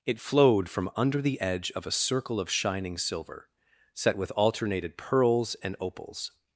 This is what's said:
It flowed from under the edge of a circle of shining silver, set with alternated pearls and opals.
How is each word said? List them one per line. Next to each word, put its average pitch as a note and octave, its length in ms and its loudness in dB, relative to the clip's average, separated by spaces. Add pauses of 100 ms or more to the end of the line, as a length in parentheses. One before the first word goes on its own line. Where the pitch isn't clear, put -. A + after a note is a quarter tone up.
It A#2 140 -2
flowed B2 520 4
from F#2 260 -2
under C3+ 260 2
the C#3 200 0
edge F#2 320 -2
of F#2 120 -6
a - 60 -6
circle B2+ 480 -2
of F#2 100 -4
shining F#2+ 480 -2
silver, - 520 -8 (440)
set - 240 2
with F#2+ 200 -4
alternated G2+ 600 2
pearls A#2+ 680 2
and F#2+ 180 -6
opals. - 500 -10 (240)